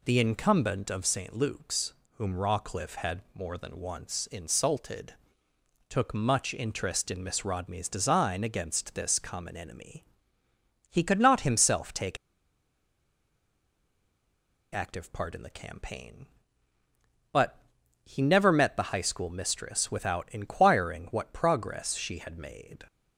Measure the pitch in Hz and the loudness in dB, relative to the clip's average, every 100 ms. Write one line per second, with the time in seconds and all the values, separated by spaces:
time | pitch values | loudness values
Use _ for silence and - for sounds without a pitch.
0 | - 123 113 110 196 196 107 95 101 95 | 4 4 4 2 4 4 4 -2 -4 -2
1 | - - - - 139 - - - - _ | -2 -2 -6 -2 -2 -2 -6 -4 -4 _
2 | _ - 101 92 98 104 - 87 80 - | _ -4 -2 0 2 0 -2 -8 -8 -4
3 | 85 92 - - 90 87 87 82 90 85 | -4 -4 -10 -10 -8 -8 -10 -10 -8 -10
4 | - - - 101 80 - 147 147 - - | -8 -6 -6 -10 -2 2 2 0 -4 -12
5 | - - _ _ _ _ _ _ _ - | -12 -18 _ _ _ _ _ _ _ -2
6 | 117 110 113 135 - - 113 - 98 85 | 0 0 2 2 0 -4 -4 -2 -2 -2
7 | - 92 92 - 101 90 85 87 87 98 | -2 -6 -4 -4 -2 -4 -4 -8 -6 -2
8 | 127 180 127 92 113 104 80 - - - | 2 4 4 0 -2 -4 -2 -4 -4 -6
9 | 87 - - 90 85 85 82 62 - - | -2 -2 -2 -10 -10 -10 -12 -14 -18 -18
10 | _ _ _ _ _ _ _ _ _ 180 | _ _ _ _ _ _ _ _ _ 0
11 | 170 196 254 262 143 113 - 95 - - | 2 6 6 6 2 4 6 4 0 -6
12 | 95 - _ _ _ _ _ _ _ _ | -6 -6 _ _ _ _ _ _ _ _
13 | _ _ _ _ _ _ _ _ _ _ | _ _ _ _ _ _ _ _ _ _
14 | _ _ _ _ _ _ _ 104 87 92 | _ _ _ _ _ _ _ -6 -6 -8
15 | - - 82 - - - - - - 65 | -10 -8 -6 -8 -14 -14 -14 -12 -10 -12
16 | 60 - - _ _ _ _ _ _ _ | -14 -18 -20 _ _ _ _ _ _ _
17 | _ _ _ 143 120 - _ _ _ _ | _ _ _ 2 2 -2 _ _ _ _
18 | - - 139 190 196 156 123 - 101 98 | -10 -2 4 6 8 6 4 2 -2 -2
19 | - - 87 90 - - - - - 107 | -2 -4 -6 -4 -4 -4 -4 -2 -2 0
20 | 101 87 - 110 104 - 190 135 85 85 | 0 -2 -4 -10 -8 6 8 8 2 -4
21 | 92 110 - - 170 147 101 - - - | -4 -4 -4 0 2 4 0 -6 -6 -6
22 | - 85 - 82 71 - - - - _ | -6 -8 -8 -10 -12 -12 -18 -18 -20 _
23 | _ | _